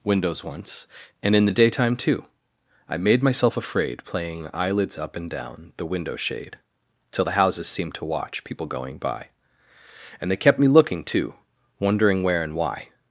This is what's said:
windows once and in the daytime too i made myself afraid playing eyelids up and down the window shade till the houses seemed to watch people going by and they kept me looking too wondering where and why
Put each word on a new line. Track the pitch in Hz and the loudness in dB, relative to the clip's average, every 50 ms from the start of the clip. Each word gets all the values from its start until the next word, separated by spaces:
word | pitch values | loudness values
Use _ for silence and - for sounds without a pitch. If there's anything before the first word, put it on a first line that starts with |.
| _ | _
windows | 101 101 98 87 87 80 - - | 2 2 2 2 0 -2 -4 -8
once | 80 71 80 - - - - - _ - - - - _ _ | -10 -10 -10 -12 -12 -14 -14 -14 _ -20 -20 -20 -20 _ _
and | - 104 104 | 2 4 4
in | 104 104 | 6 6
the | 101 | 4
daytime | 95 113 117 117 - - 123 117 120 | 6 6 4 4 4 2 0 0 0
too | 123 - 156 123 - - _ _ _ _ _ _ _ _ _ _ _ _ - | 0 0 0 0 0 -4 _ _ _ _ _ _ _ _ _ _ _ _ -6
i | 73 | -6
made | 82 92 104 117 123 131 | 0 2 4 4 4 4
myself | 135 123 - - 117 - | 2 2 4 2 2 2
afraid | 117 - - - 101 80 65 62 - _ | 0 -8 -2 -2 -2 -2 -2 -6 -10 _
playing | - - 90 85 85 82 82 80 78 - | -6 -6 -4 -4 -4 -6 -8 -8 -8 -4
eyelids | 85 92 95 101 101 98 87 - | -2 -2 0 2 2 0 0 -2
up | - - - - | -8 -8 -6 -6
and | 87 85 82 | -8 -8 -6
down | 76 69 62 62 - - 82 82 _ | -6 -8 -8 -8 -12 -14 -18 -18 _
the | - 87 | -8 -6
window | 80 92 90 80 73 64 | -4 -4 -4 -4 -4 -6
shade | - - - 65 57 - - - - _ _ _ _ _ _ _ _ _ _ | -6 -6 -6 -6 -6 -8 -12 -16 -20 _ _ _ _ _ _ _ _ _ _
till | - - 92 | -2 -2 0
the | - | 2
houses | 90 101 95 92 - 87 82 | 4 4 4 4 2 -2 -4
seemed | - - - 87 80 - | -4 -4 -4 -4 -6 -8
to | - - | -8 -6
watch | 78 78 71 69 - - - _ | -4 -4 -4 -6 -6 -10 -12 _
people | - 73 - 80 | -10 -8 -8 -6
going | 73 71 64 65 65 73 | -6 -6 -8 -8 -8 -10
by | 76 - 67 57 55 - _ _ _ _ _ _ _ _ _ _ - - - - - - - - - | -6 -6 -6 -6 -6 -12 _ _ _ _ _ _ _ _ _ _ -20 -20 -20 -20 -20 -20 -20 -12 -8
and | - 90 | -2 -2
they | 95 | -2
kept | - - 143 139 - | 4 4 4 6 6
me | 143 | 4
looking | 135 135 160 139 - 90 85 - | 8 8 6 6 6 -4 -6 -6
too | - - 82 71 53 - _ _ _ _ _ _ _ _ _ | -2 -2 -2 -2 -2 -8 _ _ _ _ _ _ _ _ _
wondering | 101 98 104 101 107 104 95 95 92 | 0 0 2 4 4 4 4 2 2
where | 92 90 85 80 | 2 0 0 -2
and | 78 78 | -4 -2
why | 82 82 71 50 - - - _ _ _ _ | -2 -2 -2 -4 -6 -12 -20 _ _ _ _